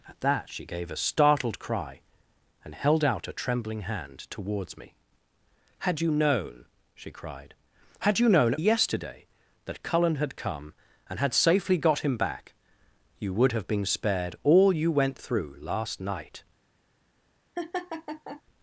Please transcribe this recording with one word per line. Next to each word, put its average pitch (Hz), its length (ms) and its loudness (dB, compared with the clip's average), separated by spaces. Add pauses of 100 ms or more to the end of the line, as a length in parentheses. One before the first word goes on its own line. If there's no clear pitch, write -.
At - 140 -16
that 135 280 0
she - 160 -10
gave 87 240 -6
a 80 80 -6
startled 147 640 2
cry, 80 420 -6 (640)
and 80 80 -10
held 151 300 2
out 117 240 0
a 87 60 -10
trembling 110 480 -4
hand 82 400 -6 (100)
towards 98 440 -4
me. - 200 -18 (840)
"Had 160 220 0
you 165 80 2
known," 120 560 0 (300)
she - 160 -12
cried, 71 420 -12 (460)
"had 202 180 2
you 240 100 4
known 131 280 6
yesterday 113 720 -2 (380)
that - 180 -10
Cullen 170 320 2
had 135 200 -4
come 76 380 -6 (340)
and 92 120 -6
had 135 160 0
safely 185 420 2
got 156 220 2
him 131 180 0
back, 80 380 -4 (640)
you 98 160 -2
would 120 160 4
have 113 160 -2
been 104 180 0
spared 90 580 -2
all 185 300 6
you 160 180 0
went 135 280 0
through 82 400 -2
last 92 420 -4
night!" 95 440 -6 (2250)